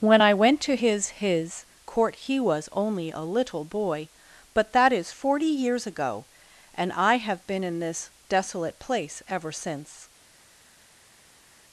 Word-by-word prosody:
When 220 0 +8
I 210 -1 +9
went 230 +9 +5
to 270 -3 +1
his 220 -4 +2
his 175 -4 -2 0.2
Court 225 -1 +1
he 270 +1 -3
was 155 - 0
only 195 -5 -2
a 155 - -9
little 180 -2 -2
boy, 160 -3 -4 0.4
but 220 0 +2
that 255 +1 +7
is 175 -8 -1
forty 285 +4 0
years 245 -5 -1
ago, 200 - -5 0.4
and 180 - -3
I 220 +7 +5
have 200 -6 -4
been 190 -1 -3
in 170 -2 -4
this 165 0 -6 0.2
desolate 190 -3 -1
place 210 - -5
ever 180 -4 -5
since. 150 -1 -9
205 Hz, 150 wpm, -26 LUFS, 170-240 Hz, 0.4 s, I